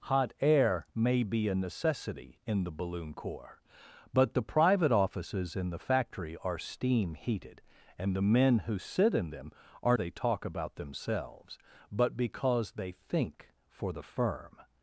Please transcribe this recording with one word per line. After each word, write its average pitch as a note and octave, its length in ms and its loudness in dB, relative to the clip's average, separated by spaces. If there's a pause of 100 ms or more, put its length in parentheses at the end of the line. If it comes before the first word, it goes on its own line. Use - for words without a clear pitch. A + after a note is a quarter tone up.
Hot C3+ 360 0
air B2+ 540 4
may B2 280 2
be G#2+ 240 0
a G2 80 2
necessity F#2 880 -4
in G2+ 180 0
the F2 80 -2
Balloon E2+ 420 -6
corps, - 480 -10 (520)
but B2+ 200 4
the B2 80 2
private E3+ 500 4
offices F#2+ 640 0
in F2+ 140 -2
the E2+ 100 -6
factory G#2 640 -2
are F2+ 140 -2
steam A#2 560 -2
heated, - 480 -6 (360)
and F#2+ 180 0
the F#2+ 60 2
men A#2+ 380 6
who G#2+ 200 -2
sit G3+ 340 2
in F#2+ 160 0
them A2+ 220 -10 (320)
are A#2+ 140 4
they F#2 160 -2
talk A2+ 340 -2
about E2 320 -6
themselves, D#2 840 -8 (340)
but A#2+ 240 0
because A#2+ 560 -2
they F#2 180 -8
think - 600 -4 (180)
for F#2+ 240 -4
the D#2 100 -8
firm. - 560 -4 (240)